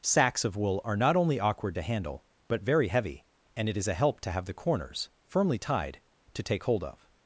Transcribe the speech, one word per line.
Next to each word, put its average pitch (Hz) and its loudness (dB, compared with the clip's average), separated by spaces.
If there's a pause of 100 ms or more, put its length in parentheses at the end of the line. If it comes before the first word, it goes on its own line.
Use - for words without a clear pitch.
"Sacks - 2
of 101 -2
wool 101 0
are 107 0
not 131 4
only 165 4
awkward 104 0
to 87 -4
handle 82 -4 (220)
but 110 -2
very 131 2
heavy, 92 -2 (300)
and 110 -2
it 104 -2
is 104 -2
a 90 0
help 139 2
to - -4
have 92 -2
the 98 -8
corners, - -4 (160)
firmly 180 0
tied, 80 -4 (340)
to - -6
take 104 -2
hold 104 2
of." - -12 (160)